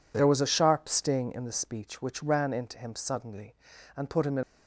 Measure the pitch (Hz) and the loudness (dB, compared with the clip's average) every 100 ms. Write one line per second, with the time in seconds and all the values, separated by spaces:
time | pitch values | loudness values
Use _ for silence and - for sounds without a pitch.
0 | _ 110 143 139 139 - 160 151 - - | _ 4 4 6 2 4 4 4 0 -2
1 | - 135 123 - 123 - - 113 104 - | 0 0 -2 -6 -6 -6 -6 -8 -10 -8
2 | 131 - 147 147 139 120 120 - 120 110 | -8 -6 0 0 2 -2 -6 -12 -12 -10
3 | - 127 117 101 107 _ _ - - - | -6 -6 -6 -14 -14 _ _ -20 -18 -10
4 | 143 165 143 139 127 _ | -2 0 0 -2 -4 _